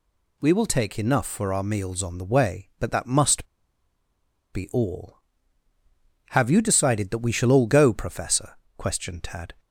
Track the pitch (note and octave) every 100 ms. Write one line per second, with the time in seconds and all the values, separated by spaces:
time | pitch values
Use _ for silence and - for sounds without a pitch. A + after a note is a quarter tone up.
0 | _ _ _ _ C#3+ F#3 A3+ C3+ G#2 -
1 | G#2+ C3+ - - G2 F#2+ G2+ G#2+ F#2+ F#2
2 | F#2 F2+ F#2 B2+ A2 F#2 - _ A#2 A2+
3 | - C3+ C3+ - - _ _ _ _ _
4 | _ _ _ _ _ - F2+ B2 G#2+ F2+
5 | - _ _ _ _ _ _ _ _ _
6 | _ _ _ C3+ A#2+ F#3+ A3+ - C#3+ G#2+
7 | F#2+ A2+ A#2 - A#2+ C3+ A2+ C#3+ C#3 G#2
8 | - - E2 - G#2+ - _ - G2 -
9 | - E2+ - F2 E2+ - _